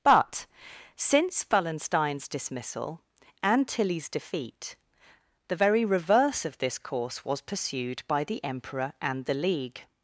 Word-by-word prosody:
But - - +7 0.5
since 340 +6 +3
Wallenstein's 160 -6 +1
dismissal, 135 +3 -6 0.4
and 235 +7 +5
Tilly's 180 -11 -1
defeat, - - -6 0.7
the 180 - -1
very 205 +5 +5
reverse 205 - +4
of 150 - -6
this 130 -2 -1
course 125 -1 -5
was 140 0 -2
pursued 130 -10 -4
by 145 -1 +1
the 220 +1 -6
Emperor 130 +1 -5
and 130 -1 -2
the - - +1
League. 140 -5 -2
155 Hz, 125 wpm, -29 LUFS, 130-200 Hz, 0.7 s, But